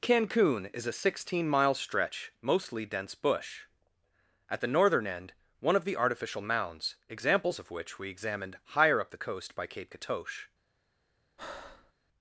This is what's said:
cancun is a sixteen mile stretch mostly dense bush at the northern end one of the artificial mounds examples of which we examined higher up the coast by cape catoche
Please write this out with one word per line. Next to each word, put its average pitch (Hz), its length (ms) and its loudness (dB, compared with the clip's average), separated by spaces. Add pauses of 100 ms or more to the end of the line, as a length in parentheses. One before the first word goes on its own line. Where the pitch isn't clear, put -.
cancun 202 720 4
is 113 140 -4
a 117 40 0
sixteen - 560 0
mile 139 280 4
stretch - 560 -2 (100)
mostly 120 460 0
dense 98 260 -4
bush - 540 -2 (840)
at 107 100 -4
the - 60 0
northern 147 400 4
end 90 280 -6 (260)
one 156 160 2
of 180 100 2
the 190 100 -2
artificial 117 460 0
mounds 101 540 -2 (120)
examples 160 520 0
of - 100 -14
which 85 300 -8
we 98 100 -6
examined 98 540 -6
higher 147 360 4
up 98 120 -4
the 90 60 -14
coast - 360 -6
by 90 140 -4
cape 95 240 -10
catoche - 600 -8 (1700)